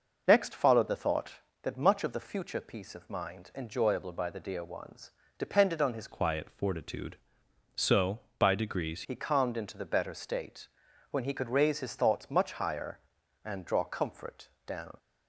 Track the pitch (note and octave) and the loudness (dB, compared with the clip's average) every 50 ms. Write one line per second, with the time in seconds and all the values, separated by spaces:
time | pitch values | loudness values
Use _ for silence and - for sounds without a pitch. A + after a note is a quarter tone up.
0 | _ _ _ _ _ - G#3 B3 - - - - - C#3 B2+ A#2+ G#2+ G2 G#2 - | _ _ _ _ _ 6 6 6 6 -4 -4 4 6 8 8 8 6 4 -2 0
1 | - G#2 F2+ F#2+ - - - - _ _ _ _ - C#3 - B2+ C#3 F#3 G3+ G3+ | 0 0 0 0 -2 -6 -18 -20 _ _ _ _ -8 -6 -4 2 2 2 4 4
2 | - C3+ A2+ A#2 - - - G3 F3+ - - G#2 - - - A2 G2 - - F2+ | -2 -4 -4 -6 -8 -6 -8 -8 -6 -4 -6 -8 -8 -6 -12 -12 -12 -12 -14 -16
3 | - - G2+ F#2 F2 E2 F2+ F#2+ F2+ - - C3+ B2+ A2 - B2+ A2+ G#2+ G2+ E2+ | -12 -8 -6 -6 -6 -6 -10 -14 -18 -14 -10 -10 -10 -6 -2 2 4 4 4 2
4 | D#2+ F#2 E2 F2 F2+ F2 E2+ F#2+ E2+ G2+ F#2+ F2 F2 F2 F2 F2 - - - - | -2 -6 -6 -4 -4 -4 -4 -6 -6 -6 -6 -6 -6 -8 -10 -12 -12 -14 -16 -18
5 | - - _ _ _ _ _ _ C#3 - - G3+ G3+ F#3 E3+ D3+ D3 B2+ A2+ A2+ | -20 -20 _ _ _ _ _ _ -8 2 4 4 4 4 2 0 0 -2 -2 -6
6 | G2+ - - - F#2 E2 D#2 D#2 - - _ - G2+ G2 F2+ E2 D2+ - - D#2 | -8 -10 -4 0 0 0 0 -2 -6 -8 _ -2 -2 -2 -2 -2 -6 -8 -8 -6
7 | D2+ D2+ - _ _ _ _ _ _ _ _ _ _ _ _ - - - B2 G2+ | -6 -8 -10 _ _ _ _ _ _ _ _ _ _ _ _ -6 2 4 4 4
8 | F#2 F#2 G#2 - _ _ _ _ G#2+ F#2+ G2 G2 A2 G#2+ - F#2 E2 D#2+ D#2+ - | 4 2 -2 -6 _ _ _ _ 4 4 4 2 -2 -2 -2 -2 -2 -2 -6 -8
9 | - - B2+ - - - D3+ C#3 C3 B2 A2+ A#2 G#2+ G2+ - G2 G2 F2 - F#2+ | -8 -8 -8 -8 -2 0 2 2 2 2 0 -4 -6 -6 -8 -10 -6 0 0 0
10 | F2+ F#2+ E2 - - - A2+ F#2 D#2+ - _ - - _ _ _ _ _ _ _ | 0 0 -8 -10 -6 -4 -4 -4 -4 -8 _ -18 -20 _ _ _ _ _ _ _
11 | _ _ - C#3 A#2+ C3+ C3+ - C3 A#2 B2 C#3 D3 D#3 D3 - C3+ A#2 - - | _ _ -4 -4 -2 -2 -4 -4 -4 0 4 4 4 4 2 -2 -6 -8 -2 2
12 | B2+ A2+ G#2 - - _ C#3 F3 G3 - - - F#2+ E2+ D#2 D2+ - E2 E2+ - | 4 4 4 2 -4 _ 0 0 0 0 -4 -4 -2 -2 -2 -4 -6 -8 -10 -14
13 | _ _ _ _ _ _ _ _ _ A2 G2+ F#2+ F2 - A2 F#2 F2 - - - | _ _ _ _ _ _ _ _ _ -6 -6 -6 -4 0 0 0 0 -2 -4 -4
14 | D3+ A#2 - - - - - - - _ _ _ _ - F#2+ E2+ E2+ E2 - - | -4 -4 -4 -10 -12 -12 -12 -14 -20 _ _ _ _ -8 -8 -8 -8 -12 -14 -18
15 | _ _ _ _ _ | _ _ _ _ _